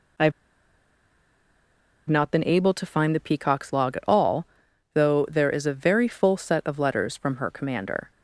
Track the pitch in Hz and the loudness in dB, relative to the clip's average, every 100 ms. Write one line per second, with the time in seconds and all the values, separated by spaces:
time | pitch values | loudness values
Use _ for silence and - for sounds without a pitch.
0 | _ - 156 - _ _ _ _ _ _ | _ 0 0 0 _ _ _ _ _ _
1 | _ _ _ _ _ _ _ _ _ _ | _ _ _ _ _ _ _ _ _ _
2 | - 151 147 165 - 175 190 185 185 160 | -2 0 2 0 2 2 2 0 -4 0
3 | 156 156 - 151 - 139 - 135 131 - | 0 0 -2 -2 0 -2 -2 -2 -2 -2
4 | - 208 123 131 - _ _ _ _ 151 | 2 2 2 -2 -6 _ _ _ _ 0
5 | 147 147 - 156 143 147 147 135 170 214 | 2 2 0 0 0 0 -4 -2 0 2
6 | 240 - 190 190 - 160 - 143 139 113 | 0 2 2 2 -2 -2 -2 -2 0 0
7 | - - 143 127 123 - 135 120 95 - | -4 -4 -6 -4 -8 -6 -6 -6 -6 -8
8 | - _ | -10 _